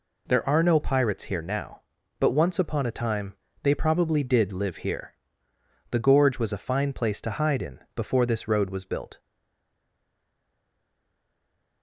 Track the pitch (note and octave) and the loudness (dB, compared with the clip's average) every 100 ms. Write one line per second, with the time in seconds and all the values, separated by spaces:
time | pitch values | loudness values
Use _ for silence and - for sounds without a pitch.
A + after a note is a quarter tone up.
0 | _ _ - B2+ - D3+ E3+ D#3+ - C3+ | _ _ 0 0 2 2 4 2 2 2
1 | A#2+ G2 - F2+ D#2+ G#2 A#1 - _ _ | 2 -2 -4 -4 -2 -6 -6 -16 _ _
2 | _ _ C3 C3 F3 - E3+ D3+ B2+ - | _ _ 0 2 0 0 -2 -2 -4 -4
3 | A#2+ G#2 G2 - _ _ C#3+ C#3+ D#3 D#3+ | -4 -4 -6 -14 _ _ -2 2 2 2
4 | D#3+ D#3 B2+ B2 G2+ F#2 G2+ - G2 D#2+ | 2 0 2 2 2 0 -4 -4 -6 -6
5 | - _ _ _ _ _ _ _ _ A#2+ | -10 _ _ _ _ _ _ _ _ 0
6 | C3+ C#3 C#3+ B2 A2 G2+ - C3 C#3+ - | 4 6 4 2 -4 -4 -4 -2 -2 -2
7 | A2+ G2+ A2+ G#2 D#3 C3+ D#2 B1+ _ - | -2 -2 -6 -2 -2 -2 -6 -10 _ -8
8 | - C3 A#2+ A2+ - G#2+ F#2+ F#2+ - E2 | 0 0 2 -2 0 0 0 -4 -6 -6
9 | - - _ _ _ _ _ _ _ _ | -8 -18 _ _ _ _ _ _ _ _
10 | _ _ _ _ _ _ _ _ _ _ | _ _ _ _ _ _ _ _ _ _
11 | _ _ _ _ _ _ _ _ | _ _ _ _ _ _ _ _